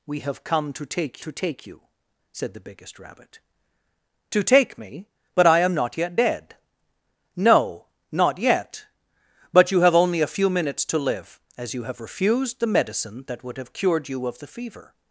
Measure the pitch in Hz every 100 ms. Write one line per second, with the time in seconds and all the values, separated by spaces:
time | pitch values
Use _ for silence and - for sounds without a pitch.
0 | - 147 143 127 - 160 147 - 147 -
1 | 147 - 165 - 180 135 104 82 _ _
2 | _ _ _ - 123 104 101 98 - -
3 | 90 - - - _ _ _ _ _ _
4 | _ _ _ 208 196 269 - - 101 139
5 | 208 _ _ - 175 165 180 170 120 -
6 | 175 175 233 87 80 - _ _ _ _
7 | _ _ _ - 208 185 107 87 _ _
8 | _ 156 170 156 247 139 101 - - _
9 | _ _ _ _ _ 170 180 185 180 165
10 | 180 170 147 - 196 180 151 139 - 156
11 | 139 104 85 - _ - 123 127 113 123
12 | 113 - 190 247 254 - 226 196 107 -
13 | 107 113 135 123 123 123 123 - 190 165
14 | 139 131 123 - 147 - 247 - - _
15 | _